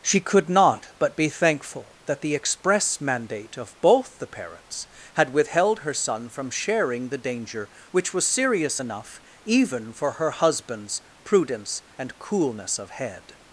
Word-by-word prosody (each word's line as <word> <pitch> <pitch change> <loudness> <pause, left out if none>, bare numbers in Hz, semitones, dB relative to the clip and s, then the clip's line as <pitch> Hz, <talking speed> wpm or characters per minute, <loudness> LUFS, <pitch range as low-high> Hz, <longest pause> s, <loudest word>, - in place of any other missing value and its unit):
She 195 - +4
could 195 0 +3
not 190 +2 +5
but - - 0
be 155 -1 +2
thankful 155 -1 -1
that 145 -2 -3
the 150 -1 -2
express 190 +7 +2
mandate 115 -6 -5
of 120 -7 -12
both 255 +9 +5
the - - -9
parents - - -11 0.3
had 155 -5 +3
withheld 170 +9 +3
her 150 -6 -5
son 115 -2 -2
from 130 +2 -8
sharing 125 - -1
the 140 - -4
danger 115 -5 -7 0.2
which 185 +1 0
was 180 - +3
serious 250 - +2
enough 110 -5 -10 0.2
even 215 - +1
for 140 +5 -3
her 160 -1 -1
husband's 115 -10 -1 0.2
prudence - - 0
and 130 -1 -9
coolness 120 - -2
of - - -13
head. - - -10
145 Hz, 155 wpm, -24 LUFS, 120-185 Hz, 0.3 s, not